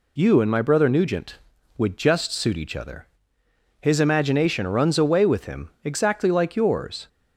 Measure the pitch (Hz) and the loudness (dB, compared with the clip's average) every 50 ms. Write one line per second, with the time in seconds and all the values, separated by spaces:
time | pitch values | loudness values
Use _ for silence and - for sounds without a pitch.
0 | _ _ _ 135 175 233 208 127 110 107 113 113 113 127 151 156 156 131 123 156 | _ _ _ 0 2 4 6 4 4 4 0 0 2 2 2 4 4 4 4 2
1 | 190 156 101 85 - - - - _ _ _ _ _ _ _ - 110 101 90 - | 0 0 -2 -6 -6 -12 -20 -20 _ _ _ _ _ _ _ -2 -2 -2 -2 0
2 | - 147 165 170 - - - - - 120 98 82 78 - - - - - - - | 2 2 2 2 -2 -8 -8 -4 -4 -4 -4 -4 -8 -10 -10 -12 -12 -12 -14 -18
3 | - _ _ _ _ _ _ _ _ _ _ _ _ _ _ _ - 143 151 147 | -18 _ _ _ _ _ _ _ _ _ _ _ _ _ _ _ -2 0 2 2
4 | 151 151 156 156 143 139 135 143 160 165 - - 101 90 98 117 143 165 156 170 | 2 2 2 0 0 0 0 0 0 0 -2 -4 -4 -2 0 0 0 2 2 2
5 | 156 147 165 180 208 190 123 92 - - 69 69 73 - _ _ _ 151 143 - | 2 2 4 2 4 2 2 -2 -4 -10 -12 -12 -14 -16 _ _ _ -8 -4 -2
6 | 220 208 208 - - 185 175 175 175 170 - 220 226 196 123 71 - - - - | -2 -2 -2 0 -2 0 0 0 -2 -2 -2 -2 0 0 0 -2 -6 -10 -14 -16
7 | - _ _ _ _ _ _ | -18 _ _ _ _ _ _